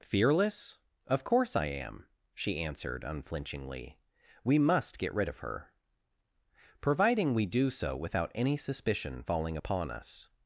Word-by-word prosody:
"Fearless? 165 - +3 0.3
Of - - +1
course 245 0 +3
I 75 - +2
am," 70 -2 -8 0.3
she 80 - -1
answered 65 -6 -3
unflinchingly. 70 -2 -7 0.4
"We 140 +6 +5
must 165 +5 +4
get - - -3
rid - - 0
of - - -12
her." - - -9 1.1
"Providing 190 - +4
we 110 -2 +2
do 125 +8 +2
so 70 - -1
without 85 +3 -3
any 135 +5 +1
suspicion 110 - -2
falling 80 -1 -2
upon 85 -1 -3
us." - - -4
95 Hz, 140 wpm, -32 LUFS, -, 1.1 s, We